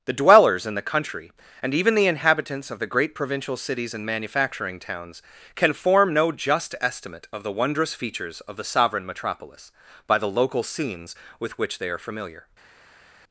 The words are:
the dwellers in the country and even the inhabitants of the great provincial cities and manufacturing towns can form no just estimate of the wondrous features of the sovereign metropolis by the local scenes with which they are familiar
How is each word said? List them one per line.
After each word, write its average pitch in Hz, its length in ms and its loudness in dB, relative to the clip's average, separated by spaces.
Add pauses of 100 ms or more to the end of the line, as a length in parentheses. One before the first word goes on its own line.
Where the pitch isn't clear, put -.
the 139 80 -2
dwellers 139 520 8
in 107 80 -4
the 101 80 -2
country 98 500 -6 (300)
and 135 140 -2
even 185 180 2
the 208 140 4
inhabitants 151 640 0
of 123 80 -10
the 117 80 -4
great 135 280 0
provincial 135 440 -4
cities 120 360 -6
and 107 120 -8
manufacturing 110 720 -4
towns 87 420 -12 (340)
can 156 180 2
form 190 400 4
no 160 180 2
just 143 480 -2
estimate 90 540 -6
of 104 100 -10
the 107 80 -4
wondrous 143 420 -2
features 92 480 -8
of 101 140 -12
the 107 80 -10
sovereign 107 400 0
metropolis - 680 -10 (360)
by 107 100 4
the 104 120 -2
local 120 340 0
scenes 92 520 -8 (220)
with - 200 -8
which 107 220 -4
they 92 100 -6
are 87 80 -6
familiar 101 520 -12 (800)